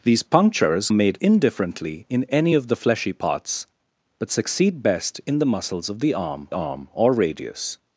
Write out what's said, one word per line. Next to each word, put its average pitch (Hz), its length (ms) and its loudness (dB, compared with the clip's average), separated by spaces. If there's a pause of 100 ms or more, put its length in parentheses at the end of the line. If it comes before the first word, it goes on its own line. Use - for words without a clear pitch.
These 117 200 4
punctures 104 680 2
made 104 320 2
indifferently 101 880 0
in 123 160 0
any 160 300 2
of 131 140 0
the 120 80 0
fleshy 107 360 -2
parts, - 540 -6 (520)
but - 140 -6
succeed 175 500 0
best 95 440 0
in 147 140 0
the 139 120 2
muscles 95 380 -4
of 104 100 -10
the 147 140 0
arm 73 380 -6
arm 69 400 -6
or 120 200 4
radius. 80 640 -2 (200)